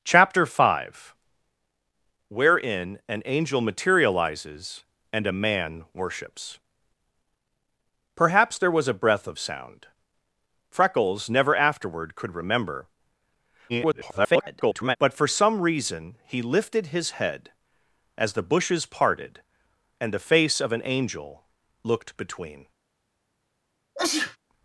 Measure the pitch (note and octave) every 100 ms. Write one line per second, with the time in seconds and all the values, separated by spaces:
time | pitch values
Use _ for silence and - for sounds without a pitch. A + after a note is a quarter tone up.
0 | - F3 F#3+ F3+ D#3+ - B2 D2+ G1+ -
1 | - _ _ _ _ _ _ _ _ _
2 | _ _ _ G#2 D3 F3 B2 G2 F2+ G2+
3 | - G#2+ A#2+ C#3 D#3 C3 A2+ F#2+ F#3 F#3
4 | B2 F2+ D#2+ D2+ D#2 D2+ F#2 - _ _
5 | _ A2 G#2 F#2+ G#2+ G2+ D#2+ E2 D#2+ E2+
6 | F2+ - - - - - _ _ _ _
7 | _ _ _ _ _ _ _ _ _ _
8 | _ - E3 G3 A#3 - F3+ E3 C3 G2
9 | A#2 G#2 - D#2 - C#2 B1 G1+ - _
10 | _ _ _ _ _ _ _ - F#3 C#3
11 | G2 G2+ - A#2+ C#3 C#3 D3 D3 G2 E2
12 | D#2+ - A2+ F2 F2+ A#2+ F#2 C2+ - _
13 | _ _ _ _ _ _ _ A#2 D#3 D3
14 | - - G#2 E3+ - - A#2+ - B2+ B2+
15 | C#3 - D3 - G#3 A3 E3+ D#3 A2 E2
16 | E2 - _ B2+ A#2 E3+ G#3+ A3 E3 E3+
17 | E3 - F#2+ C#2 - _ _ _ _ _
18 | _ - A2 - F2+ E3 - F3 - -
19 | B2 F2 C2 - _ _ _ _ _ _
20 | A#2 G2+ - D#3+ D#3 - C3 A#2 - C3
21 | A#2 D#2+ D2 C#2+ _ _ _ _ A2+ A2+
22 | - - G2 - E2 C#2+ C2+ _ _ _
23 | _ _ _ _ _ _ _ _ _ -
24 | E4+ D#4 - - _ _